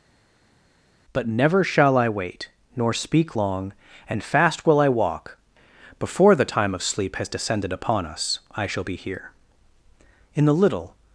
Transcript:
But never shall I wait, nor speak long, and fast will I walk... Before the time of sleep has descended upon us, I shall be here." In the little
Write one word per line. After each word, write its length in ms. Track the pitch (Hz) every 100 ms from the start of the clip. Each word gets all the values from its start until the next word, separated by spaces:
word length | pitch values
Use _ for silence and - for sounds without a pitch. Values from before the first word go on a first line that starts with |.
| _ _ _ _ _ _ _ _ _ _ _
But 140 | 131 113
never 360 | 110 147 190
shall 340 | 160 - 143 131
I 120 | 117
wait, 400 | 104 87 - - _ _
nor 180 | - 117
speak 440 | 110 - 151 160 113
long, 380 | 98 95 98 - _ - -
and 160 | 117
fast 420 | - 143 165 - 165
will 140 | 147
I 100 | 143
walk... 480 | 117 92 80 - - _ _ _ _ - -
Before 380 | 104 - 196 170
the 100 | 107
time 280 | - 101
of 100 | 92
sleep 320 | - - 95 -
has 140 | 101
descended 420 | 95 - 110 92
upon 340 | 90 - 107 80
us, 340 | 76 - - _
I 120 | - 101
shall 180 | -
be 140 | 95 90
here." 340 | - 95 - _ _ _ _ _ _ _ _ _ _
In 100 | -
the 100 | 147
little 420 | 151 196 98 85 _ _